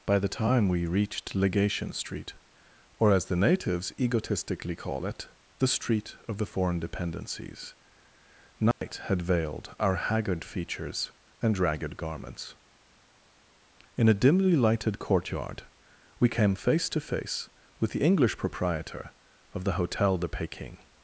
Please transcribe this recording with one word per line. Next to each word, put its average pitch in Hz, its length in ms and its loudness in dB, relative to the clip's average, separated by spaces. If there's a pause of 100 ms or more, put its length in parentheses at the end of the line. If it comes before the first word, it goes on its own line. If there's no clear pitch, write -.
By 101 120 4
the 98 120 2
time 117 380 2
we 87 200 2
reached 98 480 -2
Legation 98 580 2
street - 400 -8 (640)
or, 107 140 4
as 95 140 4
the 90 100 -2
natives 95 640 2
egotistically 107 760 -2
call 71 300 -6
it, - 240 -8 (300)
"The 131 80 2
Street - 500 -2 (100)
of 104 100 -6
the 104 100 -2
Foreign 90 320 0
Dependencies," - 960 -8 (840)
night 110 360 0 (140)
had 92 120 2
veiled 85 580 -2
our 95 160 2
haggard 101 480 -2
features - 680 -6 (280)
and 110 160 2
ragged 80 420 0
garments. - 580 -8 (1400)
In 113 140 6
a 104 100 4
dimly 180 360 6
lighted 113 420 2
courtyard - 680 -2 (520)
we 123 100 4
came 101 260 4
face 143 340 0
to 151 120 -2
face - 500 -6 (280)
with 113 120 0
the - 120 0
English 151 360 4
proprietor 85 720 -4 (400)
of 92 140 -6
the 92 80 2
Hotel 92 440 2
de 85 120 -2
Peking. - 480 -8 (260)